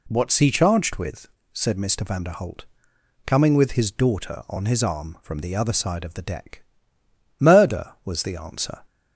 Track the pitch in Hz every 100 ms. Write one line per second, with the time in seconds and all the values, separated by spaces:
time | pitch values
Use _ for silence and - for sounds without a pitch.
0 | - 113 123 - 147 - 175 220 - -
1 | 82 - - _ _ - - 95 98 -
2 | 98 95 87 85 87 - - _ _ _
3 | _ _ - 135 151 143 135 - 107 -
4 | 127 98 - - - 90 104 120 110 76
5 | 80 80 - 76 87 95 113 113 95 87
6 | 82 - 92 87 - - _ _ _ _
7 | _ _ _ _ 147 190 190 82 - -
8 | - 85 - 85 78 - - - _ _
9 | _